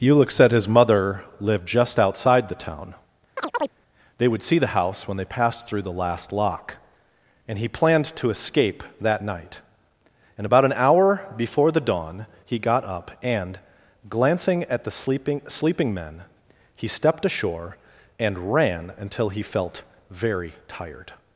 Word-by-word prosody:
Ulick 140 +1 +6
said 120 - +7
his 115 -4 +3
mother 105 -5 +4 0.2
lived 100 -3 -1
just 120 +4 +2
outside 125 +6 +4
the - - -7
town, - - -12 1.2
they 120 +2 +3
would 115 -3 0
see 170 - +2
the - - +1
house 95 +3 -1
when 100 - -5
they 95 -1 -5
passed 120 0 -2
through 105 -2 -4
the 95 - -7
last 90 0 -5
lock, 105 -2 -3 0.7
and 110 -3 -7
he 115 - -2
planned 160 +2 +3
to - - -1
escape - - -1 0.2
that 110 0 0
night, 100 -5 -9 0.8
and - - -6
about 130 +2 +6
an 135 - +3
hour 190 +10 +5
before 145 +7 +2
the 160 - +2
dawn 90 - -4 0.2
he 120 - -4
got 115 +3 +1
up, 90 -2 -10
and, 100 -7 -3 0.5
glancing 170 - +1
at 120 -5 -4
the - - -6
sleeping 140 +2 -2
sleeping 155 - -1
men, 85 -2 -12 0.5
he - - -7
stepped - - +1
ashore 85 0 -3 0.4
and 100 -4 -2
ran 90 - +1
until 105 +2 -4
he 105 +2 -6
felt - - -5 0.3
very 90 -4 -4 0.2
tired. - - -14
110 Hz, 155 wpm, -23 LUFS, 95-130 Hz, 1.2 s, said